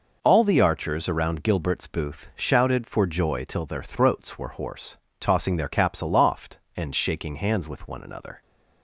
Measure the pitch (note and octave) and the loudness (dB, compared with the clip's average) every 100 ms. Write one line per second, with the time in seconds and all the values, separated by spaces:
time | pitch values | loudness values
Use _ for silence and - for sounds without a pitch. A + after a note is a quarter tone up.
0 | _ _ B2+ G3 G#3 D#3+ F2+ D#2+ - D#2 | _ _ 4 6 6 4 4 2 -2 -4
1 | F2 D#2+ E2 D#2+ A2 F#2+ E2+ F2+ - E2+ | -2 0 0 0 2 2 2 -2 -4 -4
2 | D2 C#2+ - - - B2+ B2+ B2+ A#2 - | -4 -8 -18 -8 2 4 4 0 0 0
3 | F#2+ D#2+ D#2+ C2 C2+ F#2+ D2+ D2 - - | 0 2 0 -2 -4 -6 -6 -8 -8 2
4 | B2+ - - - B1+ - C2 G1+ - - | 2 2 -8 -10 -10 -8 -8 -8 -14 -16
5 | _ _ - F2+ - F2 D2 - F2+ - | _ _ 0 2 2 -2 -2 0 0 0
6 | D#2+ G2+ C3+ - - - _ - D2+ - | 0 2 2 0 -14 -20 _ -8 -4 -2
7 | - D#2+ D#2 D2 G2+ A2 D#2+ C#2 - B1+ | -2 -4 -6 -4 -2 -2 -2 -10 -10 -12
8 | G1+ G1+ - - _ _ _ _ | -12 -14 -14 -18 _ _ _ _